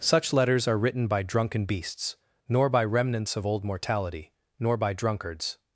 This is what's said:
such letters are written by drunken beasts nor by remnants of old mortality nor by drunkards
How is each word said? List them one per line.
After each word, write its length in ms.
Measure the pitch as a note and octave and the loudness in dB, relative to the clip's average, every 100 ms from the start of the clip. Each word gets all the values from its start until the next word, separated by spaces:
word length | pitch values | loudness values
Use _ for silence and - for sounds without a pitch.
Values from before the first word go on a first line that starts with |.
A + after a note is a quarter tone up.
such 300 | - E3 - | 4 2 4
letters 340 | C3+ B2+ B2+ A#2 | 2 4 2 2
are 120 | A2 | 2
written 260 | A#2+ B2+ | 2 0
by 160 | A2+ G#2 | 0 0
drunken 440 | F#2+ A2+ A2+ A2+ | 0 0 0 -2
beasts 520 | G2+ G2 - - - - _ _ - | -2 -4 -6 -10 -10 -12 _ _ -2
nor 200 | A#2+ C#3 | 2 4
by 140 | B2+ | 4
remnants 520 | A2 A#2 B2+ A#2 A2 | 4 2 2 -2 -2
of 100 | A2 | -2
old 180 | G2+ G#2 | -2 -2
mortality 720 | G2+ F#2+ - G#2+ F#2 E2 - _ _ _ | -2 -6 -2 -2 -2 -8 -14 _ _ _
nor 160 | A#2 | -2
by 180 | A#2 G#2+ | 0 0
drunkards 680 | F#2+ A2+ G#2 F2+ D#2+ - - _ | 0 -2 -2 -6 -8 -10 -10 _